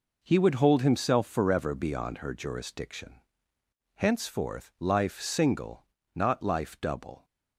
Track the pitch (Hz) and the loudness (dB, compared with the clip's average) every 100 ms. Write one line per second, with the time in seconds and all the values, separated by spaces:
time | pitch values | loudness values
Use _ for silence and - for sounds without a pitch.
0 | _ _ - 185 185 131 147 143 139 120 | _ _ 2 4 4 4 4 6 4 2
1 | - 123 107 - 95 92 73 69 80 67 | 2 0 2 0 2 2 0 -4 -4 -4
2 | 58 58 71 62 71 62 - - - - | -6 -8 -10 -8 -8 -8 -10 -12 -12 -12
3 | - - _ _ _ _ _ _ _ _ | -16 -20 _ _ _ _ _ _ _ _
4 | 196 233 - - 67 60 - _ 87 101 | 0 0 -4 -4 -4 -6 -14 _ 0 2
5 | 98 - - - 151 98 57 57 _ _ | 0 -4 -6 0 2 0 -6 -14 _ _
6 | _ 82 107 127 101 82 76 - 82 65 | _ -4 -2 -2 -2 -2 -4 -8 -6 -6
7 | - 62 _ _ _ | -10 -20 _ _ _